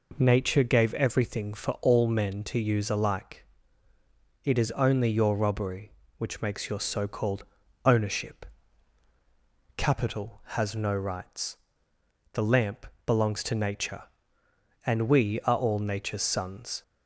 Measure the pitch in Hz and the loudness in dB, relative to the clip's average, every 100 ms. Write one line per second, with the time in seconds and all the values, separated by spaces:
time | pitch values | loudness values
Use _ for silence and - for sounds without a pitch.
0 | _ - 127 127 - 147 123 120 113 - | _ 2 4 4 4 2 4 4 4 2
1 | 131 - 117 120 104 107 - - - 120 | 2 2 0 -4 -6 -6 -6 0 4 4
2 | 117 110 101 101 101 123 107 104 104 104 | 4 2 0 -4 -4 -2 0 0 0 0
3 | 104 95 - - - _ _ _ _ _ | 0 -2 -8 -20 -20 _ _ _ _ _
4 | _ _ _ _ - 120 113 - 131 135 | _ _ _ _ 0 0 0 2 2 4
5 | 120 110 107 101 104 101 95 92 104 - | 2 2 2 2 0 0 -4 -6 -14 -20
6 | _ _ 113 - 104 101 - 104 - 110 | _ _ -8 -4 -6 -6 -6 -4 -4 -4
7 | 101 - 107 98 - _ _ _ 131 120 | -4 -2 -4 -4 -10 _ _ _ 4 4
8 | 104 - - - - - _ _ _ _ | 2 -4 -8 -14 -20 -20 _ _ _ _
9 | _ _ _ _ _ _ _ - - 131 | _ _ _ _ _ _ _ -2 0 0
10 | 120 110 107 - - - 107 110 104 101 | -2 -6 -10 -14 -8 -4 -4 -2 -2 -2
11 | 98 90 - - - - _ _ _ _ | -4 -8 -12 -10 -12 -12 _ _ _ _
12 | _ _ _ - 107 127 104 104 - _ | _ _ _ -4 2 2 2 -6 -18 _
13 | - 113 107 104 - 110 104 101 - 98 | 0 2 2 -2 -4 -2 -2 -4 -8 -8
14 | - _ _ _ _ _ _ _ - 113 | -16 _ _ _ _ _ _ _ -2 0
15 | 113 143 104 110 - 120 120 104 104 101 | 4 4 4 -2 0 0 0 0 -2 -4
16 | - 101 - - 92 98 117 - _ _ | -6 -6 -4 -4 -6 -12 -12 -12 _ _